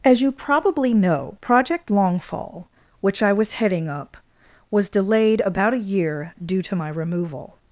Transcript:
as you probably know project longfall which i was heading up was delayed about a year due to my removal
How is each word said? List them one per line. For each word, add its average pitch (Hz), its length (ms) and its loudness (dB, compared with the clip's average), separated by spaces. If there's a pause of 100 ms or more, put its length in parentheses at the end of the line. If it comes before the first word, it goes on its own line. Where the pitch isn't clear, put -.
as 254 160 6
you 269 120 2
probably 285 640 0
know 170 460 2
project 254 480 0
longfall 180 760 -2 (360)
which 196 200 0
i 202 120 4
was 208 200 0
heading 180 340 -2
up 143 300 -10 (540)
was 208 180 0
delayed 220 560 2
about 196 280 0
a 254 60 -2
year 170 540 -4 (100)
due 180 180 -2
to 180 160 -4
my 160 160 -4
removal 165 680 -6 (140)